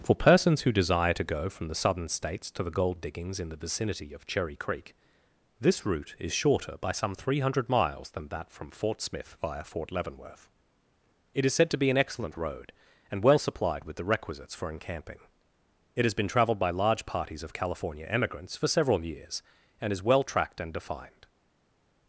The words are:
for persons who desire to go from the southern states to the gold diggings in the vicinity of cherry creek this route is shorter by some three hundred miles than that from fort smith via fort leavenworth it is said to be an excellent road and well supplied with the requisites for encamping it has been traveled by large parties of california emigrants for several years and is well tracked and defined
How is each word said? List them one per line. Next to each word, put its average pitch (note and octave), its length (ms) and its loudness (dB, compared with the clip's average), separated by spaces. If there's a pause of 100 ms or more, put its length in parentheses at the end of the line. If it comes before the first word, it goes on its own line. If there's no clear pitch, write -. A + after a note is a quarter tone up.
for - 140 6
persons E3 460 8
who B2+ 100 4
desire F2 420 4
to - 100 0
go D#2 240 -2
from E2+ 200 -6
the D#2+ 80 -6
southern F2+ 340 0
states - 420 -6
to - 120 -6
the E2 80 -4
gold F2+ 300 0
diggings F2 380 -8
in E2 100 -6
the D#2+ 60 -10
vicinity E2 580 -6
of C#2 120 -18
cherry E2 300 -2
creek - 400 -8 (640)
this D3+ 260 2
route D#2+ 320 -2
is E2 160 -4
shorter G#2+ 480 2
by F#2+ 100 -2
some G2 220 -2
three C#3 260 -2
hundred C3+ 300 -2
miles D2+ 400 2
than D#2 200 -10
that E2 220 -8
from C#2+ 200 -12
fort G#2+ 280 -4
smith - 400 -10
via D2+ 240 -6
fort - 280 -8
leavenworth D2 580 -8 (840)
it C#3 100 2
is C3+ 80 4
said E3 180 4
to C#3+ 60 0
be C3+ 140 4
an B2+ 80 6
excellent A2 360 0
road C#2+ 360 -6 (400)
and G2 120 -2
well C#3 140 8
supplied D#2+ 480 -2
with D2+ 100 -10
the F2 80 -8
requisites E2+ 520 -4
for E2+ 160 -6
encamping D#2+ 480 -10 (760)
it A#2+ 100 2
has A2 100 0
been G#2 120 0
traveled A2+ 300 4
by F#2 140 0
large G2+ 340 2
parties D#2 380 -6
of D#2+ 100 -12
california E2 540 -4
emigrants G2 480 -4
for - 120 -2
several B2+ 380 2
years C#2+ 380 -8 (360)
and G#2+ 140 -2
is F#2 80 -2
well B2+ 220 4
tracked - 360 -2
and E2+ 140 -8
defined D#2 540 -10 (800)